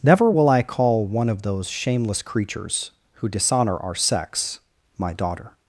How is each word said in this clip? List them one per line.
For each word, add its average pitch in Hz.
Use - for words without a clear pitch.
Never 196
will 160
I 127
call 117
one 117
of 104
those 98
shameless 117
creatures, -
who -
dishonor 107
our 90
sex, -
my 90
daughter 87